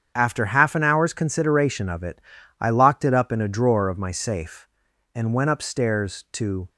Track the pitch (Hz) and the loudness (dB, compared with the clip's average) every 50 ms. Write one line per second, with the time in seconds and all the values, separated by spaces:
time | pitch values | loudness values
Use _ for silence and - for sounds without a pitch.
0 | _ _ _ 123 120 120 - - 110 98 117 139 151 151 - 165 151 147 151 156 | _ _ _ 0 0 0 2 -2 -4 0 4 2 2 4 2 0 2 2 2 2
1 | 165 160 - - 170 151 - - 156 156 147 147 143 139 - - 101 92 87 85 | 2 0 -2 -4 -4 -2 -2 -2 0 2 2 2 2 0 -2 -4 -6 -6 -6 -6
2 | 90 87 - _ _ - - - - _ _ _ - 117 113 120 131 139 143 _ | -8 -10 -10 _ _ -20 -20 -20 -20 _ _ _ -2 0 4 6 6 4 4 _
3 | - 139 127 127 123 _ 120 110 107 101 98 110 127 123 117 104 98 95 90 98 | 0 2 2 2 2 _ -2 -2 -2 -2 0 0 2 2 2 2 2 0 -2 -4
4 | 98 92 90 - - 120 104 87 78 80 - - - _ _ _ _ _ _ _ | -6 -6 -6 -6 -6 -4 -4 -6 -6 -10 -14 -20 -20 _ _ _ _ _ _ _
5 | _ _ _ 117 113 113 117 127 139 151 151 147 - - - 143 123 113 107 107 | _ _ _ -4 -4 -2 0 0 0 0 0 -2 -4 -8 -2 -2 0 0 0 0
6 | 104 92 - - - _ - - 117 101 98 92 92 - _ | -2 -4 -6 -12 -18 _ -8 -6 -4 -4 -4 -4 -6 -10 _